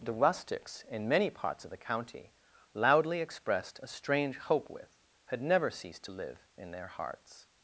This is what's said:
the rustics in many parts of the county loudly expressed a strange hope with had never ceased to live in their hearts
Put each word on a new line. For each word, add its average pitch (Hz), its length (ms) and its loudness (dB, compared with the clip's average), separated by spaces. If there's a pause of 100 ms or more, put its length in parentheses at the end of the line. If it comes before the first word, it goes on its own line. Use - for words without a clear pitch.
the 113 100 -4
rustics - 760 0
in 107 180 -4
many 170 220 4
parts - 340 -4
of - 60 -14
the - 80 -10
county - 560 -6 (400)
loudly 156 480 6
expressed - 640 -2
a 131 40 -12
strange 143 500 0
hope - 300 2
with - 300 -14 (280)
had 123 180 -4
never 165 260 4
ceased - 360 -10
to 101 60 -10
live 90 280 -8 (200)
in 87 140 -10
their 90 160 -10
hearts - 600 -10 (160)